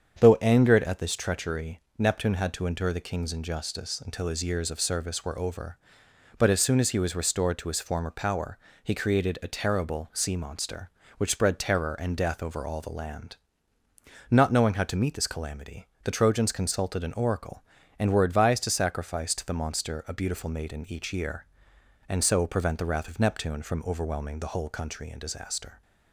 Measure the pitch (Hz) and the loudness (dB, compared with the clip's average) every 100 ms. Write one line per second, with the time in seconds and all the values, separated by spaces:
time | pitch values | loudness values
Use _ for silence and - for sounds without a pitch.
0 | _ - 117 110 113 120 120 110 - 92 | _ 8 8 10 6 6 8 6 4 -4
1 | 85 - - 90 87 80 80 82 _ - | -4 -4 -4 -4 -4 -4 -6 -12 _ 0
2 | 107 - 110 92 92 - 90 85 90 85 | 2 2 0 2 -2 -2 -4 0 -2 -2
3 | - 90 82 80 82 80 - - - - | -6 -6 -4 -6 -6 -6 -6 -10 -8 -10
4 | 95 - 87 82 87 87 82 80 - 87 | -8 -6 -4 -2 -2 -2 -2 -4 -2 -2
5 | 85 82 87 - 90 87 82 - _ - | -4 -6 -6 -4 -6 -6 -12 -14 _ -20
6 | _ _ _ - 110 95 - 131 120 104 | _ _ _ 2 4 4 4 4 4 2
7 | 90 87 - - 90 85 85 80 - 85 | 0 0 -2 0 0 0 -4 -6 -2 -2
8 | 82 - 101 92 - - - - - 104 | -2 -4 -2 -2 -4 -10 -20 -10 -4 -2
9 | 107 98 92 87 87 - 104 104 80 78 | 2 2 2 -2 -8 -4 0 0 0 -4
10 | 82 - - 90 73 73 - 87 95 _ | -6 -4 -2 -2 -4 -6 -8 -8 -14 _
11 | - - 107 - 104 92 - 92 78 78 | -20 -4 -2 4 2 2 0 0 0 -4
12 | 90 87 85 82 82 80 71 80 76 80 | -4 0 -2 -2 -6 -6 -6 -6 -6 -8
13 | 78 76 85 - _ _ _ _ _ _ | -8 -10 -14 -20 _ _ _ _ _ _
14 | - - - 120 135 120 113 98 95 90 | -20 -20 4 6 8 6 6 2 0 0
15 | 135 - - 82 76 71 - - - _ | -2 -2 -6 -4 -8 -10 -14 -16 -18 _
16 | - - 110 113 110 - 90 - 92 92 | -8 2 2 4 0 0 -2 0 -2 -2
17 | 82 110 120 101 - - _ _ _ _ | -6 -2 -2 -2 -8 -16 _ _ _ _
18 | 107 101 92 98 113 123 - - 90 - | 4 6 6 6 6 4 0 0 0 -2
19 | 85 85 80 - - 85 80 78 - 78 | -6 -6 -4 -6 -4 -4 -2 -4 -4 -6
20 | - 87 95 90 85 80 76 76 76 85 | -8 -4 -4 -2 -4 -4 -6 -8 -8 -8
21 | - 95 76 73 - _ - _ _ _ | -6 -4 -4 -8 -16 _ -20 _ _ _
22 | - 92 - 98 85 98 87 80 85 80 | -4 0 4 2 2 0 0 -2 -2 -2
23 | 78 82 110 - 82 76 - 85 87 85 | -4 0 0 0 -6 -6 -6 -6 -4 -4
24 | 80 76 73 78 80 92 78 - 78 - | -4 -4 -6 -8 -6 -6 -6 -8 -8 -10
25 | 78 73 73 - - - - - _ _ | -12 -10 -10 -10 -8 -10 -10 -20 _ _
26 | _ | _